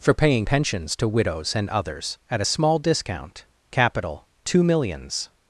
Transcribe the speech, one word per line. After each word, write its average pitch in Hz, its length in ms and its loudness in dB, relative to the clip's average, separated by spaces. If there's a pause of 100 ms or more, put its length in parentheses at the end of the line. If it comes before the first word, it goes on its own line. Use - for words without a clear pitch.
For 139 140 4
paying 131 320 4
pensions 101 540 0
to 117 100 0
widows 95 480 -2
and 101 140 -2
others, 85 500 -6 (100)
at 117 100 -2
a 98 60 0
small 160 340 2
discount. 98 680 -4 (240)
Capital, 95 560 0 (180)
two 180 180 4
millions. 131 680 -2 (200)